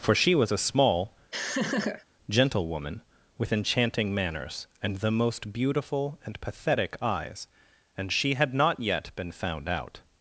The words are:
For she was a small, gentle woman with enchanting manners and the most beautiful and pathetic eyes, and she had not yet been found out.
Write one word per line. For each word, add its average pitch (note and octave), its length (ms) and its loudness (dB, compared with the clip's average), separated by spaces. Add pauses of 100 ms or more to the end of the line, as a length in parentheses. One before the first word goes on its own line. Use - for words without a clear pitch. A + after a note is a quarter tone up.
For G#2+ 140 4
she - 180 4
was B2+ 180 4
a G2+ 160 0
small, A2 480 2 (1160)
gentle G#2+ 400 4
woman D2+ 340 -6 (360)
with A2 120 -2
enchanting G#2+ 640 0
manners D#2 540 -4 (120)
and F#2+ 140 -2
the A2 160 0
most A2+ 420 0
beautiful C#3 720 -2
and G#2+ 140 -8
pathetic - 640 -2
eyes, G2+ 460 -4 (480)
and F#2+ 160 -4
she C#3 220 0
had C3 200 2
not C#3+ 240 4
yet F#2+ 380 -2
been F2+ 160 -6
found D#2 360 -4
out. D#2+ 320 -4 (200)